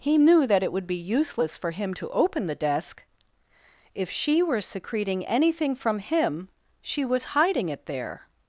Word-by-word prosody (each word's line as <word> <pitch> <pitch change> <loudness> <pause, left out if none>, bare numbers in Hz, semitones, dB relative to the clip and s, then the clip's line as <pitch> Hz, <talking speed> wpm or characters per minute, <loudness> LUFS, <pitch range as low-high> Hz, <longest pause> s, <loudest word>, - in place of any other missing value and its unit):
He 300 +2 +3
knew 310 -1 +7
that 195 -4 +4
it - - -1
would 190 0 -4
be 180 - -2
useless 205 - -1
for 170 - -4
him 190 +3 -4
to 185 - -7
open 340 - +1
the 150 - -3
desk. 150 +1 -3 0.9
If 190 -2 -4
she 310 +3 +2
were 265 -12 +1
secreting 195 -1 -4
anything 300 +2 +1
from 225 -5 -1
him, 195 - -1 0.3
she 285 - -2
was 255 +2 -2
hiding 305 - +3
it 145 -3 -7
there. 135 -5 -7
215 Hz, 175 wpm, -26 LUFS, 180-295 Hz, 0.9 s, knew